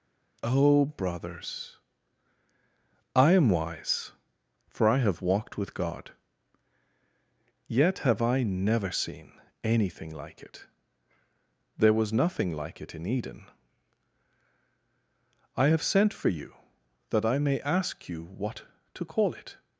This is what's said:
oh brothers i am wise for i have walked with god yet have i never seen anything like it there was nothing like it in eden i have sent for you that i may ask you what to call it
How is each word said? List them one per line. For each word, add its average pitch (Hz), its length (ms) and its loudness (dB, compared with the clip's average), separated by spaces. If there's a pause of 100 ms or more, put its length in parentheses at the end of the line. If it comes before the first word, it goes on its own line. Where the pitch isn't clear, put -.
(400)
oh 143 440 4
brothers 90 920 -8 (1300)
i 139 200 6
am 170 160 6
wise 82 640 -2 (560)
for - 180 2
i 123 120 4
have 107 220 0
walked 95 360 0
with 101 160 -4
god 85 400 -6 (1500)
yet 151 320 2
have 117 220 2
i 127 220 0
never 101 460 0
seen 78 440 -8 (320)
anything 107 460 0
like 78 300 -12
it - 240 -18 (1120)
there 110 160 6
was 110 200 0
nothing 113 380 0
like 76 280 -8
it - 160 -12
in 80 100 -8
eden 98 460 -6 (2000)
i 131 120 4
have 156 160 2
sent 202 300 2
for - 160 -2
you 80 260 -4 (560)
that 107 140 2
i 120 140 2
may 143 240 0
ask 170 480 -2
you 82 140 -6
what 98 420 -8 (260)
to - 140 -6
call 202 260 0
it - 240 -16 (240)